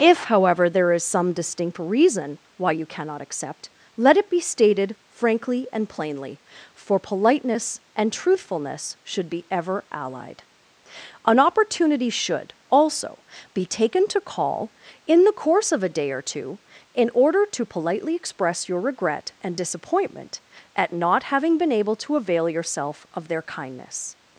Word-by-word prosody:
If, 340 +2 +8
however, 185 -6 +4
there 175 0 +3
is 170 -1 +1
some 180 -3 +1
distinct 175 0 -4
reason 180 - +2 0.2
why 185 -3 +1
you 160 0 -4
cannot 150 -3 -9
accept, 140 - -9 0.3
let 270 +9 +7
it 405 0 +2
be 355 - +3
stated 210 - +2 0.2
frankly 245 +2 -1
and 220 -2 -3
plainly, 145 -5 -8 0.3
for 195 -2 -1
politeness 230 +3 0 0.2
and 215 +1 +1
truthfulness 180 - -2
should 190 -6 -5
be 170 +1 -7
ever 190 +2 -3
allied. 130 -3 -11 0.9
An 225 +1 +7
opportunity 320 - +4
should, - - -3 0.2
also, 300 +3 +3 0.3
be 185 -2 -3
taken 305 - +2
to 410 - 0
call - - -4 0.3
in 335 +3 +7
the 420 - +7
course 390 +2 +2
of 310 - 0
a 180 -3 -2
day 145 -3 -1
or 135 0 -6
two, 180 - -7 0.4
in 235 -1 +3
order 320 +11 +5
to 235 - -3
politely 195 - -3
express 180 - -3
your 180 -1 -3
regret 265 -1 -3
and 185 -3 -5
disappointment 180 - -4 0.4
at - - +1
not 170 +8 +2
having 315 +4 +2
been 335 -5 +1
able 215 -1 +1
to 295 +7 -3
avail 175 - 0
yourself 160 -3 -5
of 175 -4 -9
their 160 -1 -3
kindness. 130 -4 -10
205 Hz, 155 wpm, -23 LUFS, 170-275 Hz, 0.9 s, If